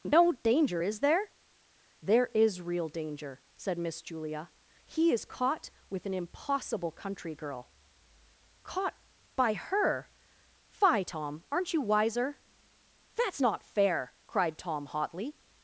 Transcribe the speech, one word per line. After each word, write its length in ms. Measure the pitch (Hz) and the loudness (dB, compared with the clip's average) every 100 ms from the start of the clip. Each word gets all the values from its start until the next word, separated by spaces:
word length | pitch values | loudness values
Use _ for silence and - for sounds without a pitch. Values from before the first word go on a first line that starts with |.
"No 280 | 185 302 349 | 6 6 6
danger, 520 | 277 226 269 269 175 | 4 2 4 2 2
is 180 | 180 214 | -2 0
there?" 320 | 285 339 427 _ _ _ _ _ _ _ | 2 2 0 _ _ _ _ _ _ _
"There 280 | 151 233 247 | 2 2 4
is 280 | 214 220 180 | 4 2 2
real 260 | 170 175 160 | -4 -2 -2
danger," 540 | 165 156 147 143 131 _ - | -4 -6 -6 -10 -12 _ -8
said 220 | - 170 | -4 -2
Miss 240 | 170 165 | -4 -6
Julia. 480 | - 160 156 151 170 _ _ _ _ | -10 -8 -6 -6 -10 _ _ _ _
"He 260 | - 330 | 2 2
is 140 | 233 - | 2 -2
caught 440 | - 254 - - _ _ | -2 -2 -2 -8 _ _
with 160 | 190 196 | -6 -4
an 80 | |
impossible 800 | 185 175 - - 277 - 208 170 | -4 -6 -10 -2 -2 -2 -4 -4
country 440 | - 196 196 165 156 | -6 -8 -8 -8 -6
girl." 340 | 147 127 - _ _ _ _ _ _ _ _ _ | -6 -8 -10 _ _ _ _ _ _ _ _ _
"Caught 320 | - 359 392 - _ _ _ - | -8 -4 -4 -6 _ _ _ 0
by 180 | 240 | 0
her? 560 | 208 - 403 294 131 - _ _ _ _ _ _ | 0 -2 2 2 0 -6 _ _ _ _ _ _
Fie, 340 | - 381 233 | 2 4 4
Tom! 400 | 180 165 151 151 _ | -2 -4 -6 -8 _
aren't 220 | 311 370 | -4 0
you 80 | 320 | -2
wiser?" 560 | 214 214 220 226 262 285 _ _ _ _ _ _ _ - | 2 2 2 0 -4 -6 _ _ _ _ _ _ _ -4
"That's 260 | 466 - | -2 2
not 220 | 247 180 | 0 0
fair!" 500 | - - 196 160 127 _ - | -4 2 2 2 -4 _ -4
cried 320 | 202 170 156 | 0 0 -2
Tom 280 | 180 151 143 | -6 -6 -4
hotly. 500 | 151 151 170 262 - _ _ | -4 -4 -4 -8 -10 _ _